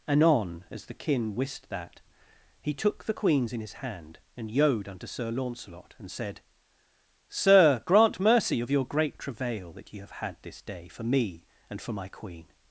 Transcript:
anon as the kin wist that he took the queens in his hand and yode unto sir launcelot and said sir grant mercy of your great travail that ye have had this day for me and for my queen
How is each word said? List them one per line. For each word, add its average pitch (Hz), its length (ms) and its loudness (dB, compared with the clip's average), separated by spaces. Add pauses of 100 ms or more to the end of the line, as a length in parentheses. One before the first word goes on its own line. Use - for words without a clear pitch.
anon 127 600 4
as 113 160 -10
the - 80 -14
kin 113 420 -2
wist 131 340 -6
that 87 320 -10 (600)
he 151 120 -4
took - 320 -2
the 220 80 -2
queens 139 400 0
in 113 80 -6
his 107 120 -10
hand 85 460 -10 (180)
and 110 140 -8
yode 123 360 2
unto 98 200 -10
sir 113 240 -6
launcelot 120 680 -8
and 92 140 -12
said 104 300 -8 (880)
sir 170 560 6
grant 208 340 6
mercy 202 400 4
of 117 100 -4
your 135 160 2
great 151 320 -2
travail 113 560 -6
that - 200 -14
ye 107 60 -10
have 98 120 -14
had 95 300 -8
this - 200 -12
day 87 260 -10
for - 160 -12
me 113 440 -2 (220)
and 101 120 -8
for - 120 -8
my 95 140 -6
queen 87 440 -14 (180)